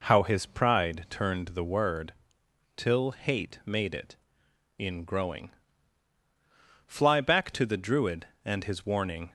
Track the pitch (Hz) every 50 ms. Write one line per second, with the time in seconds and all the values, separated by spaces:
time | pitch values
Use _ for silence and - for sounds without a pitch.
0 | - - 117 104 95 - 107 92 - - - - 127 120 120 101 87 85 80 78
1 | 80 - - - 107 98 92 90 90 87 85 87 87 85 92 107 110 95 82 80
2 | 80 80 - _ _ _ _ _ _ _ _ _ _ _ _ - - 120 120 127
3 | 131 135 131 - - - 139 113 87 - - - - 104 104 107 104 95 78 71
4 | - - - _ _ _ _ _ _ _ _ _ _ _ _ - 101 95 90 85
5 | 85 - 95 95 92 87 73 - - - - _ _ _ _ _ _ _ _ _
6 | _ _ _ _ _ _ _ _ _ _ _ _ - _ - _ _ _ - -
7 | 147 147 151 147 131 127 165 190 - - - - 135 107 107 92 92 101 127 147
8 | 127 92 85 80 - - _ _ _ 110 104 98 90 - 98 90 - 101 104 101
9 | 95 90 85 82 85 85